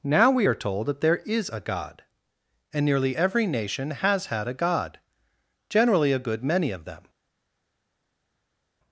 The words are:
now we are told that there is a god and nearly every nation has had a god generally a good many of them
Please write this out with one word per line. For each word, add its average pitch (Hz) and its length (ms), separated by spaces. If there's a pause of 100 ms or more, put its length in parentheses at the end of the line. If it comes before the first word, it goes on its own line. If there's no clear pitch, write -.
now 160 280
we 254 160
are 120 100
told 101 300
that 139 160
there 160 160
is 214 340
a 110 80
god 87 440 (680)
and 147 140
nearly 135 320
every 190 320
nation 135 460
has 190 340
had 107 220
a 131 60
god 139 440 (720)
generally 202 420
a 131 60
good 113 240
many 156 300
of 82 120
them 82 200 (1900)